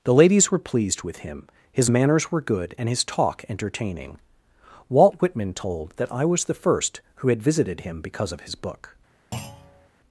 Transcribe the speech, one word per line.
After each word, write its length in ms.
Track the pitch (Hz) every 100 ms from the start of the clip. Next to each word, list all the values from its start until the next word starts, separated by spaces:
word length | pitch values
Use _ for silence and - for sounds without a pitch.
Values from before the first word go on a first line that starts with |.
The 120 | -
ladies 340 | 127 175 202 -
were 80 | 180
pleased 460 | - 123 101 -
with 140 | 85 -
him; 300 | - 73 - _ _
his 200 | - 123
manners 420 | 120 139 156 -
were 220 | 170 139
good, 240 | 101 87 -
and 100 | 117
his 180 | 127
talk 420 | - - 110 - -
entertaining. 720 | 101 104 - 107 82 69 78 _ _ _ _ - - _
Walt 260 | 127 196 -
Whitman 320 | 180 120 98
told 400 | 90 98 85 78 -
that 160 | 120
I 140 | 120 156
was 180 | 175
the 160 | - 156
first 420 | 185 135 - - _ -
who 120 | 127
had 120 | 117
visited 420 | 113 156 95 82
him 200 | 92 82
because 300 | 95 - 104
of 80 | 85
his 160 | - -
book. 400 | - - - _ _ _ _ - - - - _ _ _ _